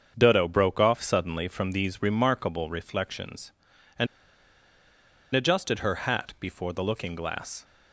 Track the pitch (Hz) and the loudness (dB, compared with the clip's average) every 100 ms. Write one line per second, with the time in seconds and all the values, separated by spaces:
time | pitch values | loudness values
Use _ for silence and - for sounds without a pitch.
0 | _ - 117 107 85 92 95 - 107 117 | _ 4 6 6 2 2 2 4 2 2
1 | - 95 85 82 90 - 95 95 98 - | 0 -2 0 -6 -6 -4 -4 -2 -4 -2
2 | 104 107 127 127 95 82 80 82 - 101 | 0 2 2 2 -2 -4 -4 -6 -4 -6
3 | 95 - 90 87 - _ _ _ _ - | -4 -8 -10 -12 -14 _ _ _ _ -4
4 | - _ _ _ _ _ _ _ _ _ | -4 _ _ _ _ _ _ _ _ _
5 | _ _ _ 131 127 185 - 110 107 92 | _ _ _ 0 2 0 0 -2 0 -2
6 | - 120 - - 92 - 87 87 95 110 | 0 -2 -4 -10 -10 -6 -6 -2 -2 -2
7 | 87 85 82 - - - - _ _ | -6 -6 -6 -6 -8 -14 -16 _ _